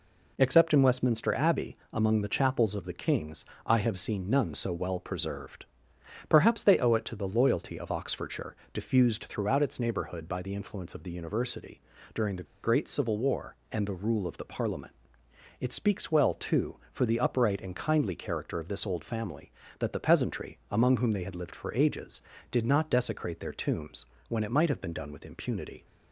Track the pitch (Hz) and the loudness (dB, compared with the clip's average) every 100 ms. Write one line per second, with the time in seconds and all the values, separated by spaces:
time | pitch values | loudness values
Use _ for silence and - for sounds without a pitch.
0 | _ _ _ - 131 165 165 147 131 120 | _ _ _ 2 6 6 6 6 6 4
1 | 127 113 117 101 156 151 - - _ 113 | 2 2 0 0 0 0 -4 -10 _ 0
2 | 110 110 101 - 135 135 110 101 85 - | 2 2 0 2 2 4 0 0 -6 -4
3 | - 131 78 78 - - - 113 104 92 | 0 0 -2 -10 -14 -16 0 2 2 2
4 | - 101 92 135 92 78 98 85 90 92 | 2 2 0 0 2 0 -2 -2 -2 -4
5 | - 87 82 71 69 - - _ _ _ | -4 -4 -2 -4 -10 -16 -20 _ _ _
6 | - - - 156 180 233 - 185 123 113 | -20 -20 6 8 8 4 4 4 4 2
7 | - 104 98 107 135 90 - 82 82 85 | -2 -6 -2 2 4 2 -4 -10 -4 -4
8 | - - - - 85 - - - - 131 | -4 -4 -4 -6 -10 -12 -10 -10 2 4
9 | 123 107 - - 98 135 143 - 117 98 | 4 2 -2 -2 0 2 2 0 0 -2
10 | 80 85 82 90 92 98 - 101 87 82 | -4 -8 -6 -6 -4 -6 -6 -8 -6 -6
11 | 90 87 82 104 127 - - - _ - | -6 -6 -4 -2 0 -2 -6 -18 _ -20
12 | - - 107 92 - _ - 123 - - | -10 -2 -2 -2 -8 _ 2 2 4 2
13 | 117 107 131 85 62 - _ 110 104 90 | 2 0 0 -2 -6 -16 _ -2 -2 -2
14 | 104 113 90 - - - 113 82 - _ | 0 0 -2 -6 -10 -4 -2 -4 -10 _
15 | _ _ _ _ - - 131 - 208 190 | _ _ _ _ -20 -8 -4 0 0 0
16 | - 156 110 82 - 147 76 - - - | 0 2 2 0 0 0 0 -8 -20 -2
17 | 120 113 123 - 113 98 95 87 - 156 | 0 2 0 2 0 0 -6 -6 0 2
18 | 113 85 - 82 - 87 82 98 104 87 | 2 -4 -4 -6 -4 -6 -4 -4 -2 -4
19 | - 113 107 73 - - - - 110 - | -4 -4 -4 -8 -14 -20 -20 -4 -4 -2
20 | - 160 104 - - - _ 107 123 123 | 2 4 2 -4 -10 -12 _ 2 4 4
21 | 117 101 90 87 87 - 90 107 151 - | 2 0 -4 -6 -8 -8 -6 0 0 0
22 | - - - - - 123 113 143 156 127 | -10 -10 -12 -20 -2 -2 2 0 2 0
23 | - 107 90 82 80 - - 98 76 - | 2 -2 -6 -6 -8 -4 -2 -2 -4 -10
24 | - _ _ 113 107 127 160 127 87 85 | -12 _ _ -4 0 0 0 -2 -4 -6
25 | 73 73 80 78 - 107 71 67 _ _ | -8 -10 -14 -10 -6 -6 -6 -12 _ _
26 | _ | _